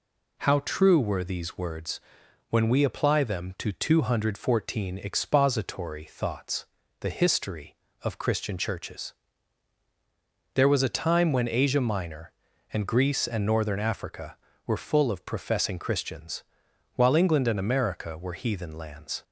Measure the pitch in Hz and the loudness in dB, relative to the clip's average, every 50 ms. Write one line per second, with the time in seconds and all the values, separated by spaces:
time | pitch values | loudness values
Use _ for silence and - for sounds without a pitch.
0 | _ _ _ _ _ _ _ _ - - 143 143 - - - - 190 196 180 151 | _ _ _ _ _ _ _ _ 2 2 2 2 0 -4 0 4 6 6 6 6
1 | 117 104 101 92 90 90 95 87 82 - - - 92 85 80 80 80 - - - | 4 2 0 0 0 -2 -4 -4 -4 -6 -6 -4 -4 -4 -4 -6 -8 -8 -10 -10
2 | _ - - - - _ _ _ _ _ - 113 113 110 123 139 143 127 - - | _ -20 -20 -20 -20 _ _ _ _ _ 2 2 4 4 4 4 2 2 0 2
3 | - 143 151 151 139 110 101 87 90 92 92 - - 110 - _ - - 160 165 | 2 4 4 4 2 0 -2 -4 -4 -6 -8 -4 -4 -4 -2 _ 2 4 4 4
4 | 127 117 123 110 104 110 104 - - - 120 110 - - - 113 98 92 90 95 | 4 2 0 2 0 -2 -2 -2 0 0 0 2 0 -2 -4 -4 -4 -4 -6 -6
5 | - 101 - - - - - 143 139 139 120 110 - - - - 90 82 78 76 | -8 -4 -4 -4 0 2 4 4 4 4 2 0 -4 -4 -6 -6 -6 -6 -6 -10
6 | 80 - - - - 87 78 73 - - - - - _ _ _ _ _ _ _ | -12 -14 -8 -4 -4 -4 -4 -6 -8 -8 -8 -8 -8 _ _ _ _ _ _ _
7 | - 98 - - 170 170 - - - 104 87 78 71 - _ _ _ _ _ _ | -6 -6 0 0 0 0 0 -2 -4 -6 -8 -8 -12 -16 _ _ _ _ _ _
8 | - 110 - _ - - 110 - - - 95 90 - - 95 85 - - - - | -6 -6 -4 _ -2 -2 -2 -2 -2 -4 -4 -4 -2 -4 -4 -6 -6 -12 -12 -12
9 | - - _ _ _ _ _ _ _ _ _ _ _ _ _ _ _ _ _ _ | -12 -14 _ _ _ _ _ _ _ _ _ _ _ _ _ _ _ _ _ _
10 | _ _ _ _ _ _ _ _ _ _ _ - 135 139 143 131 135 120 - - | _ _ _ _ _ _ _ _ _ _ _ 4 4 6 6 4 2 0 -2 -2
11 | - 165 170 170 175 165 135 127 120 113 90 123 139 139 127 143 127 117 104 98 | 0 2 2 4 4 2 2 2 0 0 2 2 2 2 2 2 2 2 0 -2
12 | 87 82 78 76 82 - _ _ _ _ _ _ _ _ - 104 101 - 113 123 | -2 -4 -8 -10 -14 -16 _ _ _ _ _ _ _ _ -2 -2 -2 2 2 4
13 | 135 139 139 - - - 120 110 101 104 110 113 107 104 101 98 107 113 107 - | 4 4 2 0 -2 -2 -2 0 2 2 2 2 2 0 0 0 0 -2 -2 -2
14 | - 85 - - 78 78 - _ _ _ _ _ _ - 110 - - - - 151 | -6 -10 -8 -10 -12 -12 -12 _ _ _ _ _ _ -2 -2 -2 -2 0 2 2
15 | 147 123 101 90 _ - 113 98 - - 113 101 - - 95 87 - - 110 - | 2 2 0 -4 _ -6 -6 -6 -2 -2 -2 0 0 -2 -4 -6 -2 -2 -2 -2
16 | - - 82 76 76 78 - - _ _ _ _ _ _ _ _ _ _ _ - | -4 -6 -10 -12 -10 -12 -12 -12 _ _ _ _ _ _ _ _ _ _ _ 2
17 | 123 127 139 165 185 175 160 143 131 120 107 101 95 107 127 135 123 98 90 _ | 4 4 6 4 4 4 4 2 2 2 0 0 0 0 0 0 0 -2 -2 _
18 | - 85 80 80 87 90 85 - - 117 107 87 87 80 78 80 80 78 73 73 | -8 -8 -8 -6 -6 -8 -8 -4 -2 -4 -2 -2 -4 -8 -8 -8 -10 -10 -12 -14
19 | 76 - - - _ _ | -10 -10 -10 -10 _ _